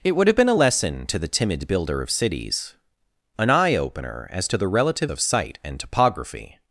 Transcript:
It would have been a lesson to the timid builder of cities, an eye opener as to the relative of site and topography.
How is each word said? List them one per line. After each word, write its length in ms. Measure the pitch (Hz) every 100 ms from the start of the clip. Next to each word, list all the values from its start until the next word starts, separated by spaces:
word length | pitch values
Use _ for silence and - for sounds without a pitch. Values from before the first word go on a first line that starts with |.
It 120 | 185
would 100 | 175
have 100 | 202
been 140 | 220 247
a 60 |
lesson 520 | 220 135 - 82 67 65
to 120 | 92
the 80 | 80
timid 400 | - 110 76 69
builder 340 | 92 76 69
of 80 | 65
cities, 680 | - 113 71 55 - - _ _ _ _ _ _ -
an 120 | 113
eye 260 | 147 185
opener 540 | 104 69 - 64 58 55
as 160 | 92 -
to 100 | 113
the 120 | 98
relative 420 | 107 147 160 151
of 140 | -
site 360 | - 120 - -
and 160 | 73 67
topography. 760 | - - 123 - - - 53 _ _